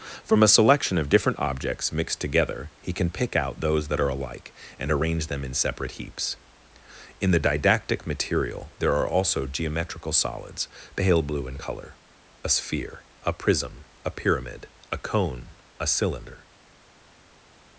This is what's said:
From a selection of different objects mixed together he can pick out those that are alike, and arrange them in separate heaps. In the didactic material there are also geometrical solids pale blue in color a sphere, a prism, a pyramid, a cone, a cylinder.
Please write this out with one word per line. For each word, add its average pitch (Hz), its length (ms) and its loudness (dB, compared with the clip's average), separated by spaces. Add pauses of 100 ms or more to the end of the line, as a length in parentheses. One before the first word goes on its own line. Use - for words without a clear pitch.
(240)
From 107 180 6
a 107 60 10
selection 113 500 6
of 73 120 2
different 104 300 4
objects 67 540 -2
mixed 78 300 -2
together 76 500 0 (100)
he 90 120 -4
can 87 160 0
pick - 260 -4
out 69 280 0
those 78 260 2
that 73 120 0
are 71 100 2
alike, 65 440 -8 (240)
and - 140 -4
arrange 80 340 0
them 69 180 -4
in 64 120 -8
separate 67 380 -4
heaps. - 440 -8 (840)
In 95 120 4
the 85 80 6
didactic 76 640 0
material 69 720 -2
there 78 160 2
are 71 160 2
also 85 380 0
geometrical 78 680 -4
solids 55 540 -2 (280)
pale 90 280 4
blue 71 240 -2
in 65 100 -8
color 58 420 -8 (460)
a - 60 -4
sphere, - 560 -4 (180)
a 87 100 0
prism, 71 520 -2 (180)
a - 80 -4
pyramid, 62 560 -2 (240)
a - 60 -4
cone, 73 540 -2 (280)
a 76 80 -2
cylinder. 64 580 -4 (1300)